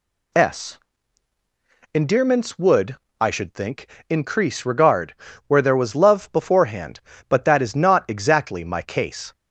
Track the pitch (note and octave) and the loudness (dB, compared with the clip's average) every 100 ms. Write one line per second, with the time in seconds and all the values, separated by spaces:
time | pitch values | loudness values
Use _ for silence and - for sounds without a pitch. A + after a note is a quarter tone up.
0 | _ _ _ - A2 - - - _ _ | _ _ _ 0 0 -2 -16 -18 _ _
1 | _ _ _ _ _ _ _ _ _ D#3 | _ _ _ _ _ _ _ _ _ -4
2 | D3 A3 C4 B3 A3+ - F3+ B2 F#2+ - | 0 0 2 0 -2 -2 4 4 2 -10
3 | _ _ A2+ - F#2 - G2+ B2+ - - | _ _ -2 -2 -10 -8 -8 -8 -16 -20
4 | _ D#3+ C#3+ - E3+ - B2 B2 D#3 G2 | _ -4 -2 -2 -2 -4 -6 2 4 4
5 | D#2+ - - - _ C#3+ C3+ C3 A#2+ C3+ | -4 -16 -20 -20 _ 2 2 0 -2 4
6 | G3+ G3+ - D#3+ - F#3 C#3 G#2 D2 A#1 | 4 4 -2 -6 0 2 2 -4 -12 -16
7 | _ - _ B2+ D#3+ C#3+ A#2+ C3+ F3+ F#3 | _ -20 _ 0 2 0 0 0 2 2
8 | - G#2 G#2+ D3+ - F2+ E2+ F2 - - | -2 -6 0 0 -2 -10 -8 -8 -6 -6
9 | F2 - - _ _ | -6 -10 -18 _ _